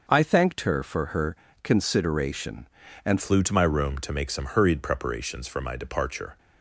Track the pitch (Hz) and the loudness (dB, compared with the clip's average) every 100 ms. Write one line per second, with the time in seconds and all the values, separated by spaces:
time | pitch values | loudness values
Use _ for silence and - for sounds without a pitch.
0 | - 143 156 180 180 - 104 71 67 82 | 4 2 6 4 4 2 -2 -2 -2 -4
1 | 73 82 78 - _ _ - 110 - 107 | -2 -2 -2 -4 _ _ 2 2 4 0
2 | 85 78 69 - - 55 60 _ - - | 2 0 -2 -4 -10 -12 -16 _ -20 -8
3 | - 101 - 98 90 98 87 76 71 67 | -2 -2 2 2 4 4 4 2 -2 -4
4 | - 71 69 - 65 - 98 73 - - | -6 -6 -6 -6 -2 2 4 2 -2 -4
5 | 65 58 - - 64 67 64 62 60 - | -4 -6 -8 -10 -8 -8 -8 -8 -6 -4
6 | 69 - 50 - _ _ | -4 -6 -12 -16 _ _